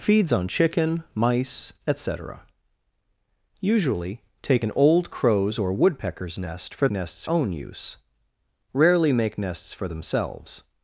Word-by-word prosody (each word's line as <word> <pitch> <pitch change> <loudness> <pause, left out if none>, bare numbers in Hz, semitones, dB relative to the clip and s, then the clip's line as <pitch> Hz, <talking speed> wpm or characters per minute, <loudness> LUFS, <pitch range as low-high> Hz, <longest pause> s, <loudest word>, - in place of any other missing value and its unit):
Feeds 210 -5 +4
on 90 -1 +2
chicken, 165 - +1
mice, 120 +3 0
et - - 0
cetera. - - -6 1.2
Usually 130 - 0 0.2
take 125 -4 +2
an 110 - -1
old 160 +5 +5
crow's 105 -3 +1
or 95 -3 0
woodpecker's 95 - 0
nest 90 0 -6
for 140 - +2
nests 90 -5 -5
own 150 - +1
use 75 - -9 0.8
rarely 160 0 +5
make 110 -4 0
nests 90 -4 -5
for 95 - -6
themselves. 80 -2 -4
120 Hz, 125 wpm, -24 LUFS, -, 1.2 s, old